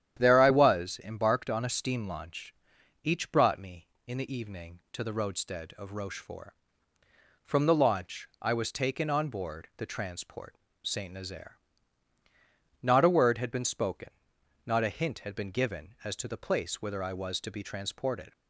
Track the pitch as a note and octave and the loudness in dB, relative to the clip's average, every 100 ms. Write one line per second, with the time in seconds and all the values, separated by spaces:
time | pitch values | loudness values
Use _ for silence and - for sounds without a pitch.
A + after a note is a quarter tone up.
0 | _ - B2 B2+ C3+ C3+ C#3 F#2 F2+ - | _ 2 6 8 8 8 6 6 -2 -8
1 | G2 G#2+ A2 A#2+ - A2+ B2 - C3 B2+ | -10 0 2 2 0 -2 -2 -4 -4 -4
2 | G2+ E2 E2 - - _ _ _ _ _ | -4 -8 -8 -12 -14 _ _ _ _ _
3 | D#3 E3+ - D#3 A#2 - F#2+ F2 _ _ | -4 -4 2 4 4 4 -8 -16 _ _
4 | - B2+ B2 B2+ G#2 F#2+ E2+ F2 _ - | -8 -6 -4 -6 -6 -10 -12 -16 _ -6
5 | A2 A2 G#2 F#2+ - F2+ D#2+ - G2 G2+ | -4 -2 -2 -4 -6 -8 -10 -12 -10 -6
6 | G2 - - F2 F2 _ _ _ _ _ | -6 -8 -10 -12 -12 _ _ _ _ _
7 | _ _ _ _ _ C#3+ D3 D#3+ B2+ G2 | _ _ _ _ _ 2 4 6 4 2
8 | F2+ - - _ G#2+ A#2 A2+ - C3+ C3 | -6 -14 -14 _ -2 0 -2 -2 -2 -2
9 | D#3 D3 D#3 G#2 F2 D#2 - - A#2 - | -2 0 -2 -4 -6 -8 -14 -10 -8 -6
10 | F#2+ F2 - - - _ _ _ - A2 | -6 -8 -12 -14 -14 _ _ _ -6 -6
11 | F#2+ F#2+ F#2 E2+ - _ _ _ _ _ | -6 -10 -10 -10 -12 _ _ _ _ _
12 | _ _ _ _ _ _ _ _ B2 B2+ | _ _ _ _ _ _ _ _ 4 6
13 | E3+ F3 B2 A#2+ B2 B2+ B2 - G#2 - | 8 6 4 4 -2 -4 -4 -2 -4 -4
14 | - _ _ _ _ _ - A2+ A2 - | -16 _ _ _ _ _ -2 0 0 -2
15 | E3 A2 G#2 G2+ G2 F#2+ B2+ E2+ E2+ - | -4 -4 -8 -6 -4 -2 -2 -4 -10 -12
16 | G#2+ - A#2 A2 - E3+ F2 - G#2 G2 | -8 -8 -8 -10 -2 -4 -2 -6 -6 -4
17 | F#2 F#2 F#2 F#2 - G2+ - G2 G2 - | -6 -6 -6 -6 -8 -10 -8 -8 -8 -4
18 | C3 A2+ F2 _ | -4 -4 -10 _